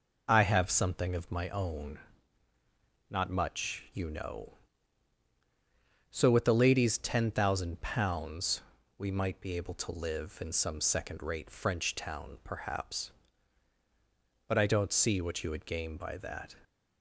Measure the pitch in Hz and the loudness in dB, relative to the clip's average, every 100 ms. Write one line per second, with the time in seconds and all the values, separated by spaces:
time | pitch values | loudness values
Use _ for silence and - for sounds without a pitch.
0 | _ _ - 113 95 101 92 - 92 87 | _ _ 4 6 6 4 4 2 0 0
1 | 90 90 - 87 90 101 92 76 73 76 | -2 -2 -4 -4 -4 -2 -4 -4 -8 -10
2 | - - _ _ _ _ _ _ _ _ | -16 -20 _ _ _ _ _ _ _ _
3 | _ 98 92 92 80 - - - - - | _ -2 0 0 0 -2 -6 -8 -10 -6
4 | 82 76 - 55 53 - _ _ _ _ | -4 -4 -6 -8 -12 -18 _ _ _ _
5 | _ _ _ _ _ _ _ _ _ _ | _ _ _ _ _ _ _ _ _ _
6 | _ - 135 120 - 117 127 127 120 - | _ 4 6 6 6 6 8 8 4 2
7 | - 120 113 107 101 98 85 82 - - | 0 0 2 2 2 2 0 -4 -4 0
8 | 101 85 80 80 - - - _ _ _ | 0 0 -4 -4 -4 -4 -6 _ _ _
9 | 98 95 95 - 95 87 87 87 - 85 | -2 0 -2 -2 -4 -4 -4 -8 -6 -4
10 | 82 78 78 - - - - 78 - - | -2 -4 -6 -8 -4 -2 -2 0 0 0
11 | - - 76 82 - - 104 87 - - | -2 -8 -4 -4 -6 -4 -2 0 -2 -4
12 | - 76 - - - - - - - - | -8 -8 -10 -14 -10 -8 -6 -6 -6 -8
13 | - - _ _ _ _ _ _ _ _ | -8 -14 _ _ _ _ _ _ _ _
14 | _ _ _ _ _ 107 104 107 101 - | _ _ _ _ _ 2 4 2 2 2
15 | 120 98 85 - 85 78 - 85 80 78 | 2 2 -2 -4 -4 -6 -4 -6 -4 -8
16 | 78 - - - - - - _ _ _ | -8 -8 -8 -10 -12 -18 -20 _ _ _